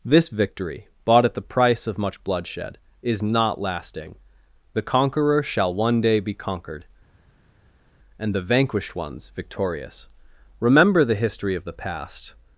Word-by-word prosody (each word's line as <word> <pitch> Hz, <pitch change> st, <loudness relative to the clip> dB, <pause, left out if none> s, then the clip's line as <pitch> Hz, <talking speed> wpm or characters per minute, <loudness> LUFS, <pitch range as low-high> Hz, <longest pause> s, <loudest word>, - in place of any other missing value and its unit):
This 165 Hz, +6 st, +5 dB
victory, 105 Hz, -3 st, -4 dB, 0.2 s
bought 120 Hz, +1 st, +7 dB
at 120 Hz, -, 0 dB
the 100 Hz, -, -6 dB
price 120 Hz, +1 st, +2 dB
of 110 Hz, -3 st, -5 dB
much 100 Hz, -2 st, -4 dB
bloodshed, -, -, -6 dB, 0.2 s
is 115 Hz, -4 st, -1 dB
not 110 Hz, 0 st, +1 dB
lasting! 90 Hz, -3 st, -7 dB, 0.6 s
The -, -, -1 dB
conqueror 145 Hz, +3 st, +2 dB
shall 90 Hz, -9 st, 0 dB
one 115 Hz, +5 st, +1 dB
day 110 Hz, -1 st, +4 dB
be 105 Hz, 0 st, -5 dB
conquered; 95 Hz, -3 st, -9 dB, 1.3 s
and 105 Hz, -2 st, -3 dB
the 100 Hz, -, 0 dB
vanquished 120 Hz, -1 st, 0 dB
ones 85 Hz, -4 st, -9 dB
victorious -, -, -7 dB, 0.5 s
Remember 150 Hz, -, +7 dB
the 115 Hz, -, +1 dB
history 100 Hz, -3 st, -2 dB
of 90 Hz, -, -7 dB
the -, -, -9 dB
past -, -, -9 dB
115 Hz, 145 wpm, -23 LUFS, 100-125 Hz, 1.3 s, bought